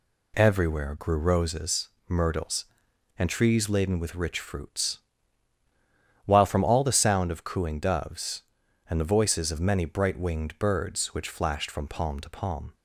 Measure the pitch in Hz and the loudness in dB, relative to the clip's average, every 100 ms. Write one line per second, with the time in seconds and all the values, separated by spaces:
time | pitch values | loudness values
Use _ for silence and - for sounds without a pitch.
0 | _ _ _ - 110 95 82 78 71 73 | _ _ _ 4 6 6 0 0 -6 -6
1 | - 80 80 87 82 80 82 - - _ | -2 0 2 2 2 -4 -4 -4 -4 _
2 | _ 87 82 80 - - - _ _ _ | _ 0 0 -2 -4 -8 -8 _ _ _
3 | _ - 90 - 117 113 104 101 95 90 | _ -4 -4 2 2 4 2 0 0 -2
4 | 82 90 85 - - - - - - - | -4 -4 -6 -6 -10 -12 -10 -6 -6 -6
5 | _ _ _ _ _ _ _ _ _ _ | _ _ _ _ _ _ _ _ _ _
6 | _ _ - 101 98 98 87 123 139 - | _ _ 6 6 6 4 4 2 2 2
7 | 110 98 90 82 - 98 82 76 92 82 | 4 2 0 -4 -6 -4 -4 -2 0 -2
8 | - 78 - - _ _ _ _ _ 82 | -4 -10 -10 -10 _ _ _ _ _ -2
9 | 80 107 107 - 80 76 92 98 82 - | 2 2 4 0 -2 -2 0 0 0 0
10 | 95 - 90 80 78 - 104 92 92 - | 0 0 -2 -2 -4 -2 -2 -2 -4 -6
11 | - 80 - - 82 73 - - 71 - | -4 -6 -8 -4 -2 -2 -6 -8 -8 -4
12 | 82 69 - - 98 76 78 _ | -4 -4 -10 -8 -6 -6 -10 _